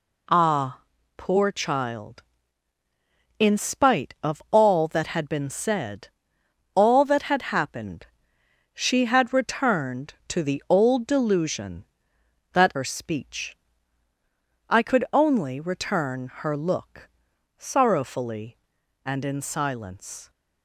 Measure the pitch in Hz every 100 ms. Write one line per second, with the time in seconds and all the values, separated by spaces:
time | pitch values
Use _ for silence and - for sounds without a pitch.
0 | _ _ - 175 165 147 135 - _ _
1 | _ - - 190 202 - - 139 120 117
2 | 104 120 _ _ _ _ _ _ _ _
3 | _ _ _ _ 214 208 - - 277 190
4 | - - 147 156 - 214 214 175 156 160
5 | 156 170 151 151 139 - - 208 113 104
6 | - _ _ _ _ _ _ - 214 254
7 | 277 285 - 277 - 185 151 123 104 85
8 | - _ _ _ _ _ _ - - 254
9 | 240 254 247 262 - - 254 185 131 127
10 | 143 _ - 185 143 139 _ 185 226 262
11 | 226 277 233 190 160 - 101 85 - _
12 | _ _ _ _ _ 180 180 139 127 -
13 | - 151 - - - - _ _ _ _
14 | _ _ _ _ _ _ _ 226 226 254
15 | - 269 311 254 139 131 165 180 - 196
16 | 139 127 127 - 156 147 165 151 - -
17 | - _ _ _ _ _ - 277 247 165
18 | 127 139 120 110 110 _ _ _ _ _
19 | 131 139 139 139 - 160 143 123 98 95
20 | - - - _ _ _